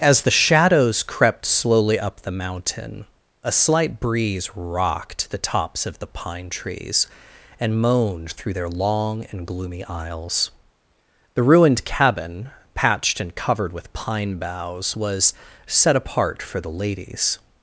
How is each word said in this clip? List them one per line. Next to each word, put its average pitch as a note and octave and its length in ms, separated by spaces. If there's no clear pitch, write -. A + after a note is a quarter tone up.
As C#3+ 220
the B2+ 80
shadows D#3 720
crept - 420
slowly A2 540
up G2+ 220
the G2 100
mountain, F#2+ 720
a B2 80
slight D#3+ 480
breeze A2+ 560
rocked F2 760
the - 80
tops - 480
of - 140
the F#2+ 80
pine F2+ 420
trees, - 560
and A2 200
moaned A2 520
through - 240
their F2 120
long G#2+ 600
and F2+ 160
gloomy F2+ 380
aisles. E2 680
The B2+ 80
ruined D3 420
cabin, G2 640
patched - 460
and F2 160
covered G2 380
with E2+ 200
pine G#2 460
boughs, F2 580
was G2+ 380
set - 300
apart - 440
for - 200
the E2 100
ladies. F#2+ 680